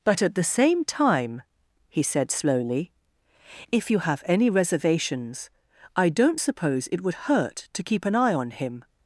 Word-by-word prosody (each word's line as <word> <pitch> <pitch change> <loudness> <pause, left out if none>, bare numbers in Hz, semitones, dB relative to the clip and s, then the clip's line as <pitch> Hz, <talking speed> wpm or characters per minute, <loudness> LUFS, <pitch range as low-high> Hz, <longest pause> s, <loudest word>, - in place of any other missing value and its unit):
"But 210 -1 +3
at 190 0 +1
the 180 - +1
same 295 - +3
time," 130 - +1 0.5
he 155 - -1
said 140 -1 0
slowly, 130 +3 -1 0.8
"if 235 0 0
you 210 -3 +3
have 150 -5 -2
any 210 +8 +4
reservations, 160 - 0 0.5
I 180 -2 +4
don't 290 - +3
suppose 165 - -1
it 180 - -4
would 185 -3 -5
hurt 285 - 0
to 195 - -5
keep 215 -1 -2
an 200 +2 0
eye 245 -2 +4
on 125 -2 -3
him." 120 0 -8
175 Hz, 165 wpm, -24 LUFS, 135-225 Hz, 0.8 s, any